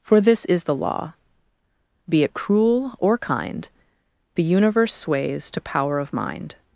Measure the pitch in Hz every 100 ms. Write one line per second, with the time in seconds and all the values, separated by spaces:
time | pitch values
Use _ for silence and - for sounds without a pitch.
0 | - 214 208 226 - 175 - 139 87 -
1 | 160 - _ _ _ _ _ _ _ _
2 | - 160 143 - - 208 226 240 262 -
3 | 190 233 - 131 78 - - _ _ _
4 | _ _ _ - 165 185 214 220 226 -
5 | - 139 143 143 - - - 143 143 143
6 | 143 117 104 76 156 - _